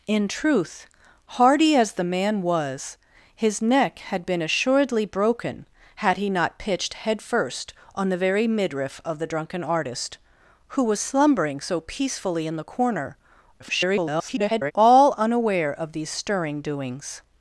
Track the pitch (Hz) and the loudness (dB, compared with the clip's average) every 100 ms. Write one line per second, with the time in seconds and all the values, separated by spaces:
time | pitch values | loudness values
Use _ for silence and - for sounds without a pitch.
0 | - 214 202 - 311 254 165 - - _ | 0 0 0 0 2 2 0 -10 -20 _
1 | - _ _ - 247 294 320 285 214 - | -20 _ _ 4 6 6 4 4 2 0
2 | 175 185 202 214 175 170 143 135 - - | -2 0 0 0 0 0 -2 -6 -12 -16
3 | _ _ _ - 220 208 226 269 190 - | _ _ _ -2 -2 0 2 2 2 -2
4 | - 190 175 175 160 - 262 269 285 226 | -6 -6 -2 -2 0 0 2 2 2 0
5 | 208 190 214 233 147 - - _ - - | -2 0 0 0 -6 -10 -18 _ -20 -2
6 | 208 185 202 185 160 - - 180 - - | 0 2 0 0 0 -2 -4 -2 -4 -6
7 | 220 214 - 233 143 - - - - - | -4 -4 -2 -2 -2 -6 -12 -18 -14 -4
8 | 190 180 185 196 226 220 214 139 135 - | -2 0 2 2 2 0 0 -2 -6 -6
9 | - 151 160 160 160 185 151 170 135 123 | -8 -6 -4 -4 -4 -6 -2 -2 -2 -8
10 | - - _ _ _ _ _ - 233 208 | -10 -12 _ _ _ _ _ -2 0 0
11 | - 269 294 240 151 139 - 170 - - | 0 4 4 4 0 -4 -4 -4 -4 -6
12 | 269 - 196 165 156 160 - - 247 190 | -4 -4 -4 -2 -4 -6 -8 -2 -2 -2
13 | 135 - _ - _ _ - - 180 196 | -6 -12 _ -20 _ _ -6 -2 0 0
14 | 160 156 - 254 208 226 147 202 226 254 | 0 -2 -2 -2 0 0 -2 4 8 8
15 | 277 - 220 240 226 185 147 139 160 160 | 8 4 0 0 0 0 0 -4 -6 -6
16 | 156 - - 196 156 147 147 143 131 127 | -8 -8 -4 -2 -2 -4 -4 -4 -6 -8
17 | - - _ _ | -12 -16 _ _